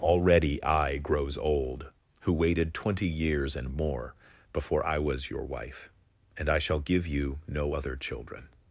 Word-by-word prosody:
Already 85 -4 +5
I 75 -3 +3
grows 70 0 -1
old, 65 -4 -1 0.3
who 90 - +2
waited 80 0 +2
twenty 100 -2 0
years 80 -4 0
and 65 +1 -6
more 75 -1 -4 0.4
before - - 0
I 80 -1 +1
was 70 -2 -1
your - - -5
wife, - - -10 0.4
and 80 - -2
I 75 - +5
shall 75 0 +2
give 90 +4 +1
you 70 -3 -2
no 75 0 -2
other 70 -2 -4
children. 70 - -7
75 Hz, 160 wpm, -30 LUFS, 70-80 Hz, 0.4 s, Already